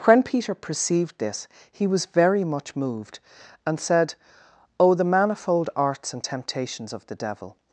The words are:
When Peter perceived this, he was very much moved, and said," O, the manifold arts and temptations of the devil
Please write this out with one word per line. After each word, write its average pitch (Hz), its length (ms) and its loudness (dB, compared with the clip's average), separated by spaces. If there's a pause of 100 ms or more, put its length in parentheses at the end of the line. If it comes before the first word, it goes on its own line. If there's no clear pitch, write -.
When 233 180 8
Peter 233 320 -4
perceived - 640 -4
this, 107 280 -6 (240)
he - 140 -4
was 190 220 0
very 190 360 2
much 151 320 -6
moved, 123 440 -6 (460)
and 156 140 -4
said," 170 360 0 (640)
O, 185 160 6
the 175 80 -2
manifold 180 720 0
arts 139 380 -4
and 123 100 -10
temptations 127 720 -10
of 107 140 -14
the 110 80 -12
devil 98 420 -10 (160)